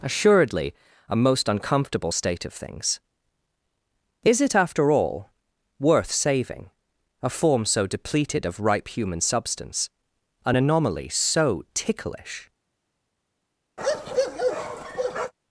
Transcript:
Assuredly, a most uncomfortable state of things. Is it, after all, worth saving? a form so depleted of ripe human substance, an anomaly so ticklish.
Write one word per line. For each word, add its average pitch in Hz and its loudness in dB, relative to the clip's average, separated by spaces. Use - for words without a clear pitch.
Assuredly, 131 4
a 101 -2
most 127 2
uncomfortable 104 -2
state 87 -4
of - -10
things. - -8
Is 226 4
it, 277 2
after 165 4
all, 101 0
worth 139 4
saving? - -2
a 131 -4
form 131 2
so 104 2
depleted - -2
of 90 -4
ripe 104 2
human 92 -4
substance, - -4
an 123 2
anomaly 127 2
so 135 0
ticklish. - -6